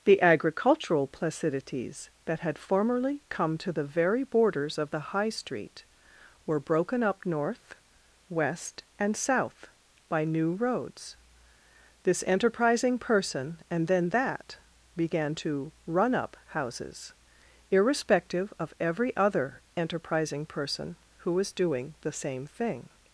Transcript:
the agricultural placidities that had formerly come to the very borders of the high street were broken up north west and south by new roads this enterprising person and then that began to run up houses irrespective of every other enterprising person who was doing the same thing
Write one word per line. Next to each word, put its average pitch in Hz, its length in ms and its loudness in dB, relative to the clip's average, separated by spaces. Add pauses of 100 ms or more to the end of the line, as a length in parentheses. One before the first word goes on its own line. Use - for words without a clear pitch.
the 196 200 8
agricultural 165 840 4
placidities 143 1000 -4 (160)
that 160 140 -4
had 156 180 -4
formerly 247 720 0
come 160 300 -2
to 196 120 -4
the 156 120 -2
very 170 400 0
borders 180 560 0
of 147 100 -2
the 151 220 -6
high 208 180 -2
street - 560 -10 (640)
were 151 120 0
broken 175 440 0
up 202 200 0
north 165 520 -4 (520)
west 160 560 -2 (140)
and 208 180 0
south - 520 -2 (400)
by 156 160 0
new 160 300 0
roads 214 640 -4 (840)
this 175 220 2
enterprising 233 720 2
person 170 640 0 (100)
and 165 180 0
then 180 220 2
that 226 480 -4 (380)
began 160 400 0
to 147 340 -4 (160)
run 196 280 2
up 139 240 -4 (100)
houses - 640 -8 (580)
irrespective 196 880 2
of 160 220 -6
every 170 380 -2
other 190 420 2 (160)
enterprising 160 680 -2
person 151 500 -6 (220)
who 175 160 -2
was 196 180 0
doing 151 480 -2
the 156 120 -4
same 135 340 -6
thing 175 420 -6 (260)